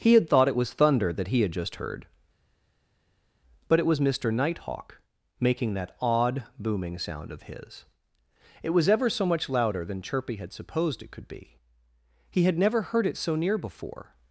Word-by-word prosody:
He 230 +1 +7
had 225 -8 +7
thought 130 -3 +6
it 135 - +1
was 125 -1 -1
thunder 125 - +4
that 95 +2 -5
he 120 +2 +2
had 95 -6 0
just 85 0 -5
heard. - - -8 1.6
But 165 - +6
it 165 - +1
was 160 -3 +2
Mister 135 -5 +1
Nighthawk, 145 +9 -4 0.4
making 125 -3 +1
that 90 -2 -6
odd, 120 +2 +1
booming 95 -5 -4
sound 80 -4 -7
of - - -12
his. - - -14 0.8
It 165 - -4
was 170 0 +3
ever 230 +4 +4
so 210 -4 0
much 170 -5 0
louder 110 -9 0
than 95 +2 -7
Chirpy 125 +4 -4
had 95 -2 -11
supposed 160 -3 -3
it - - -16
could - - -15
be. 65 - -16 0.7
He 180 - +2
had 180 -2 +2
never 215 +5 +3
heard 230 0 0
it - - -2
so 160 -2 -1
near 185 +7 +1
before. 180 - -11
130 Hz, 185 wpm, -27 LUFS, 105-170 Hz, 1.6 s, He